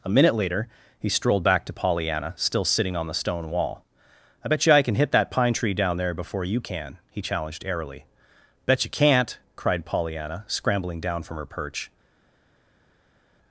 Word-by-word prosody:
A 95 - -6
minute 140 - +6
later 100 +1 -1 0.3
he - - -2
strolled 100 -3 +2
back - - +4
to - - -8
Pollyanna 80 -1 -1
still 80 - 0
sitting 90 -1 +2
on 80 -1 -3
the 80 - -7
stone 85 -1 -3
wall. 90 - -3 0.6
"I - - -4
bet 155 0 +2
you 160 - +9
I 145 - +9
can 120 -6 -1
hit 145 +5 +2
that - - +4
pine 125 -2 +2
tree 110 -4 -1
down 90 -3 +1
there 90 -1 -2
before 90 +3 -5
you 100 +7 -1
can," 80 - -8
he - - -7
challenged 80 0 -4
airily. 80 -6 -6 0.6
"Bet 130 0 +4
you - - -6
can't," 135 -5 +4 0.2
cried - - -1
Pollyanna, 80 +2 -4
scrambling 90 -6 -1
down 85 -1 -3
from 80 0 -10
her 75 - -7
perch. - - -7
90 Hz, 180 wpm, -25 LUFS, 80-110 Hz, 0.6 s, you